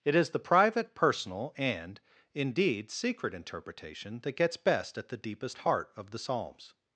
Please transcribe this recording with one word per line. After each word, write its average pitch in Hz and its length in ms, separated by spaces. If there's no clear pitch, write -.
It 147 120
is 170 160
the 135 80
private, 214 560
personal, 123 640
and, 104 420
indeed, 135 560
secret 233 440
interpretation 87 880
that 147 120
gets 170 240
best 131 400
at 110 120
the 123 80
deepest 110 420
heart 131 360
of 101 160
the 113 80
psalms. 107 540